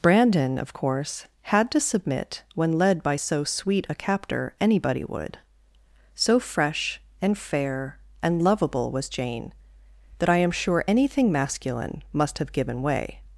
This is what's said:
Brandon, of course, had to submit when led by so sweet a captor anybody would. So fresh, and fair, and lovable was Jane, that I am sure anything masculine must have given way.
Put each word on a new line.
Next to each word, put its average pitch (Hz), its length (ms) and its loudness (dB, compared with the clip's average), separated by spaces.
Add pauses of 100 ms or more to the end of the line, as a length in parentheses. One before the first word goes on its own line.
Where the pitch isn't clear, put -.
Brandon, 170 560 4
of 127 160 -8
course, 135 540 -4 (160)
had 214 280 2
to 302 80 2
submit - 640 -4 (120)
when 165 220 2
led 180 260 2
by 143 140 0
so 147 280 -2
sweet 190 460 -2
a 151 60 -4
captor 127 640 -4
anybody 160 420 2
would. - 360 -10 (760)
So 233 260 2
fresh, - 640 -4 (200)
and 202 160 0
fair, 135 600 -4 (220)
and 165 220 2
lovable 147 480 2
was 131 180 -4
Jane, 123 440 -6 (680)
that 170 100 2
I 175 80 6
am 175 140 4
sure 175 360 0
anything 254 440 4
masculine 135 720 -2 (100)
must 151 260 0
have 147 140 -4
given 123 300 -2
way. - 380 -2 (180)